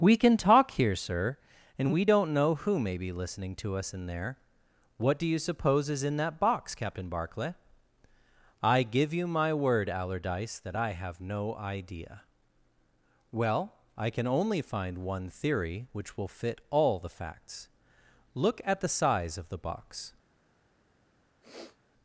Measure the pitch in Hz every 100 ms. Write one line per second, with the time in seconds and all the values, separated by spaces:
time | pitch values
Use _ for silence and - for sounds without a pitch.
0 | 214 226 240 226 185 240 269 - 117 92
1 | - 87 101 143 _ - _ - 139 156
2 | 202 208 165 147 147 156 - 190 104 90
3 | 92 90 90 - 95 92 107 95 92 95
4 | 90 87 101 131 _ _ _ _ _ -
5 | 123 147 165 160 - 165 151 143 143 143
6 | 143 147 160 156 208 208 - - 104 -
7 | 92 85 82 - 143 175 _ _ _ _
8 | _ _ _ _ _ _ 107 127 117 123
9 | 151 170 175 165 156 156 135 117 98 92
10 | 92 92 92 90 113 - 98 104 113 90
11 | 92 87 92 104 104 - 101 98 92 85
12 | - - _ _ _ _ _ _ _ _
13 | _ _ _ 113 113 117 202 _ _ -
14 | 110 - 120 135 214 196 - 104 92 90
15 | 92 95 90 - 147 131 82 92 127 104
16 | - - 98 - 117 113 _ 147 147 95
17 | 85 - 82 - - - - _ _ _
18 | _ _ _ 123 180 240 196 196 175 -
19 | 147 104 85 82 80 90 82 - - -
20 | - _ _ _ _ _ _ _ _ _
21 | _ _ _ _ - - - _ _ _